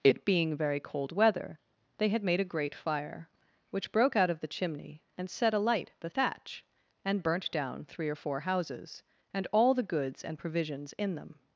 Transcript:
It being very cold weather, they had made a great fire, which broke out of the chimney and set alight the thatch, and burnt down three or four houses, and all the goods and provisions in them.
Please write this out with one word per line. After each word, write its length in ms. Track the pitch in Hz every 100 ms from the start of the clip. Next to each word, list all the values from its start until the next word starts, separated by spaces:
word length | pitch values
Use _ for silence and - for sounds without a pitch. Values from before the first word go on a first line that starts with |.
It 220 | 139 240
being 300 | - 180 160
very 240 | 151 151 143
cold 320 | - 147 139
weather, 480 | 170 220 190 - 160 _ _ _ -
they 100 | 214
had 140 | 214
made 160 | 196 180
a 60 |
great 280 | 185 165 147
fire, 560 | - - 147 147 - 165 _ _ _ _
which 220 | 196 -
broke 240 | 214 269
out 160 | 226 180
of 80 | 160
the 80 | 156
chimney 540 | - 175 151 151 151 _ -
and 120 | 185
set 240 | - 233
alight 380 | 208 214 220 143 _
the 100 | 170
thatch, 540 | - 247 - - - _ _ _ _
and 180 | 196 202
burnt 300 | 165 175 -
down 320 | 156 131 131
three 240 | 147 - 156
or 80 |
four 260 | 147 151 135
houses, 600 | 151 185 170 120 - - _ _ _
and 140 | 196 190
all 220 | 214 247
the 100 | 254
goods 400 | 208 160 135 -
and 160 | - 156
provisions 560 | 165 165 156 139 143 -
in 160 | 202
them. 220 | 170 151 - _